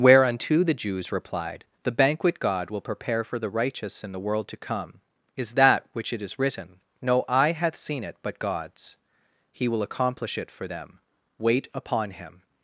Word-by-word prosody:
Whereunto 130 +5 +8
the 165 -3 +3
Jews 95 -8 -4
replied: - - -5 0.2
"The 125 - 0
banquet 150 +8 +4
God 95 0 -1
will 105 -1 -4
prepare 115 +3 -3
for 120 - -5
the 110 -2 -3
righteous 115 -2 -3
in 100 -3 -9
the 95 - -6
world 105 +1 -1
to - - -9
come - - -6 0.3
is 120 -2 -4
that 135 0 +7
which 115 +1 -4
it 115 - -4
is 100 +5 -8
written, 95 -10 -2 0.2
'No 125 0 +3
eye 135 +5 +5
hath 165 0 -1
seen 140 -7 -3
it - - -10
but - - -6
God's; - - -5 0.6
He 125 - -2
will 115 -2 0
accomplish 125 +4 -2
it - - -5
for - - -9
them - - -10 0.4
wait 115 +4 +2
upon 110 -6 -2
Him.' 90 -1 -15
120 Hz, 185 wpm, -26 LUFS, 105-135 Hz, 0.6 s, Whereunto